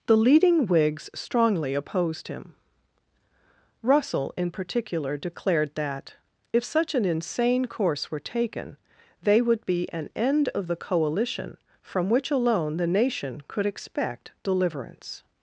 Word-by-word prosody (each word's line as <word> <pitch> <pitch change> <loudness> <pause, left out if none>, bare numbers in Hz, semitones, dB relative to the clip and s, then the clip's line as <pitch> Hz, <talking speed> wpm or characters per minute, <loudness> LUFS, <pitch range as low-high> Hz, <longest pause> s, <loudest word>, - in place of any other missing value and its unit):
The 225 - +7
leading 310 +6 +6
Whigs 155 -4 +2
strongly 205 - +1
opposed 160 +3 -2
him: - - -10 1.3
Russell 270 - +2
in 175 -1 -1
particular 170 - -3
declared 155 -1 -1
that, 140 -3 -5 0.4
if 235 0 +3
such 315 +4 0
an 240 -5 +2
insane 240 +10 +1
course 180 -11 -1
were 155 - -3
taken, 235 +7 -4 0.4
they 210 +2 +5
would 235 -2 +1
be 175 -1 0
an 160 -3 -6
end 275 +4 +2
of 190 - -4
the 175 - -1
coalition 170 +6 -1 0.2
from 185 0 -2
which 260 +6 +2
alone 225 - +1
the 175 -1 0
nation 180 - 0
could 200 - -2
expect 125 - -4
deliverance. 180 - -3
185 Hz, 130 wpm, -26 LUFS, 160-235 Hz, 1.3 s, The